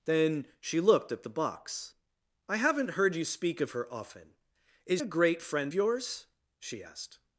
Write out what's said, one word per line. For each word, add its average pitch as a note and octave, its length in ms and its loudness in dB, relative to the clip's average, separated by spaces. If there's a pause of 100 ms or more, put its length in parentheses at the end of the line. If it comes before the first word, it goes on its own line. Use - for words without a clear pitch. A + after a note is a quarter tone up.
Then D#3+ 420 2 (120)
she - 200 -2
looked F#3 320 6
at A2+ 120 -6
the A#2 60 -10
box." - 640 -6 (520)
I G3+ 100 -2
haven't C#4 340 0
heard F#3+ 240 2
you E3 80 -2
speak - 380 -2
of C3 100 0
her A#2+ 200 -6
often. G2+ 440 -12 (500)
Is F#3 180 0
a C#4 80 -2
great E3+ 360 4
friend C#3+ 320 -2
yours?" A#3 520 -2 (340)
she G2+ 240 -12
asked. - 380 -16 (200)